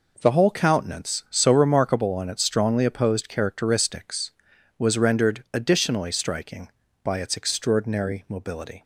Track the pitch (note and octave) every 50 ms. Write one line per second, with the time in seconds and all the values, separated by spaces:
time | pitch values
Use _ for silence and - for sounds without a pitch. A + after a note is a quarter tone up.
0 | _ _ _ - - A#2 B2 E3 F#3 G3+ - - - D#3+ D#3+ C#3 - A2+ - E2
1 | - - - - _ _ - - - B2+ B2+ C#3+ D3 C#3+ D3 C#3 C3 - - A#2+
2 | A#2 G2 F#2 F#2 F#2 F2+ F#2 - - - - A2+ G#2+ A2 A2+ A#2+ B2+ A#2+ - -
3 | B2+ A2+ A2 G#2+ - - - - G#2+ G2 _ - A2+ A2+ A#2 A2 - - - E2+
4 | - - - - - - _ _ _ _ _ _ _ _ _ _ B2 A2+ A2 A#2
5 | A#2 A2+ A2+ A2+ A2+ A2 G#2+ - - _ - A#2+ A#2 - F3+ - - - B2+ G#2
6 | F2 F2 - - - - F2 D#2+ D#2 - - G2 F#2 - _ _ _ _ _ _
7 | _ G#2 F#2+ F#2+ F2+ - - - - - - - - B2 A2 G#2+ G#2+ A#2 G#2+ G#2
8 | G2 G2 G2 F#2+ _ _ G#2 F#2 - F#2+ E2+ D#2+ D#2+ - F2+ F2+ _